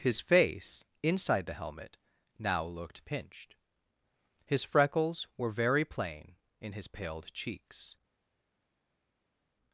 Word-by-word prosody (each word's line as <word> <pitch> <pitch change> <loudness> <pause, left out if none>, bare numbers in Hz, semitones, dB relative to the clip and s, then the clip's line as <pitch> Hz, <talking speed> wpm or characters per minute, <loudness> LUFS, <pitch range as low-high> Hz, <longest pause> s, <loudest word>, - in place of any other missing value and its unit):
His 120 -4 +5
face, 180 +1 +4 0.2
inside 160 - +4
the - - -7
helmet, - - -11 0.4
now 85 -3 0
looked 85 0 -11
pinched. - - -9 0.9
His 140 -2 +3
freckles 160 +3 +3
were 120 -2 -2
very 125 +7 +3
plain 85 - -8 0.2
in 105 -2 -10
his 105 -3 -4
paled 80 0 -9
cheeks. - - -7
115 Hz, 105 wpm, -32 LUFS, -, 0.9 s, His